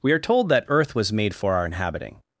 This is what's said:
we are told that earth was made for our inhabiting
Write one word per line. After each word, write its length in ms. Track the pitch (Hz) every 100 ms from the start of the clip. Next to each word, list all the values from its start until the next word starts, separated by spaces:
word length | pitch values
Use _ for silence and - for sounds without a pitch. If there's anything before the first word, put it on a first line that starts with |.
we 80 | 135
are 60 | 151
told 300 | - 247 202
that 160 | 127 -
earth 280 | 147 147
was 180 | 120 98
made 220 | 107 104
for 180 | - 101
our 120 | 92
inhabiting 560 | 85 82 90 78 57 - _ _